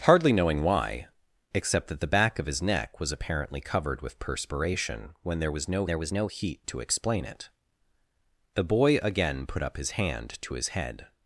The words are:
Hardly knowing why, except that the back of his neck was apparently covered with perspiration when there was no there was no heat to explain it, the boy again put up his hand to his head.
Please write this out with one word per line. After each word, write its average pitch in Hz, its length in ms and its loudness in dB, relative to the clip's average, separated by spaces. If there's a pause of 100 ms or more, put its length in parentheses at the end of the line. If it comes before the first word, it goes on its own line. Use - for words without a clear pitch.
Hardly 160 320 8
knowing 82 300 4
why, 62 460 0 (440)
except - 360 0
that 76 100 -6
the 78 160 0
back 110 240 4
of 73 80 -4
his 69 120 -4
neck 87 400 -2
was 73 120 -4
apparently 71 500 -4
covered 73 400 -2
with - 160 -10
perspiration 71 920 -4 (120)
when 85 180 -2
there 78 120 0
was 76 180 -6
no 95 180 0
there 82 120 -2
was 80 160 -4
no 101 140 0
heat - 400 -6
to - 140 -8
explain 107 440 -2
it, - 260 -14 (1040)
the 98 80 2
boy 120 340 4
again 78 480 0
put - 160 -4
up 69 160 -4
his 71 140 -6
hand 64 500 -4
to - 120 -10
his 62 160 -6
head. 62 360 -8 (200)